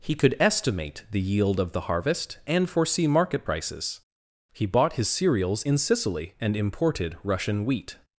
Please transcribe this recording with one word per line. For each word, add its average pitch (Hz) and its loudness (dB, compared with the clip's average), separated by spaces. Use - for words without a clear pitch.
He - -2
could 131 4
estimate 92 0
the 101 0
yield 98 2
of 90 -2
the 90 -2
harvest, - -4
and 175 2
foresee 165 0
market 160 2
prices; - -6
he 107 -2
bought 127 2
his 113 -2
cereals 107 2
in 143 2
Sicily, 92 -2
and 104 0
imported 101 -2
Russian 104 -2
wheat. 123 -4